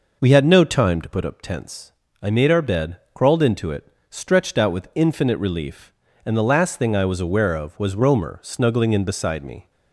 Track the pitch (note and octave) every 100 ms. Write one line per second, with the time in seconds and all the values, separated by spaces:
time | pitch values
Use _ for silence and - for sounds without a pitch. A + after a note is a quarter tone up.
0 | _ _ B2+ C#3 C#3+ F#3 D#3+ - G2+ E2+
1 | - F#2+ D#2+ - - F2 - - - _
2 | _ _ G2+ A2+ C#3+ E3+ C#3 E2+ D#2+ F2
3 | _ - C3 E3 C#3+ G2+ E2+ C#2+ _ _
4 | _ - - F#3 - - G#2+ F2+ - -
5 | E3 - C3+ A2+ G2 E2+ C#2 - - _
6 | _ _ A2 A2 A2 D3 F3+ - A#2 G2+
7 | F#2+ F2+ F2 G2+ G2+ D#2+ D2+ - G2+ G2
8 | C3+ C3 D2 - - - A#2+ A#2 A2+ G#2
9 | F#2+ - F#2 D#2 C#2 A#1+ _ _ _